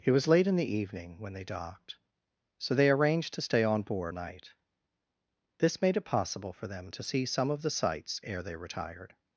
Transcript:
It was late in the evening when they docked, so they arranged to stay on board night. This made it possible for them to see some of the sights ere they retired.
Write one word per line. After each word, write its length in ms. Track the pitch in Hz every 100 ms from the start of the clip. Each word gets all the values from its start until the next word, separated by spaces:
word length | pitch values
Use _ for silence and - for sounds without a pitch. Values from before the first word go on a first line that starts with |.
It 80 | -
was 160 | 135 143
late 200 | 170 185
in 80 |
the 100 | 180
evening 540 | 147 104 98 95 87 85
when 140 | 101
they 100 | 95
docked, 540 | 92 90 85 92 - - _ _ _ _ _ _
so 160 | -
they 160 | 131 139
arranged 440 | 139 151 165 160
to 60 | -
stay 220 | - 117
on 200 | 110 107
board 320 | 101 101 85
night. 440 | 90 87 85 - _ _ _ _ _ _ _ _ _ _ _
This 220 | 165 -
made 160 | 185 185
it 40 |
possible 520 | - 113 95 - 98
for 140 | - 104
them 220 | 95 92
to 120 | -
see 220 | - 135
some 260 | 127 - 131
of 100 | 147
the 60 | 156
sights 520 | - 98 78 - -
ere 180 | - 95
they 140 | 90
retired. 600 | 82 85 - 82 85 95 _ _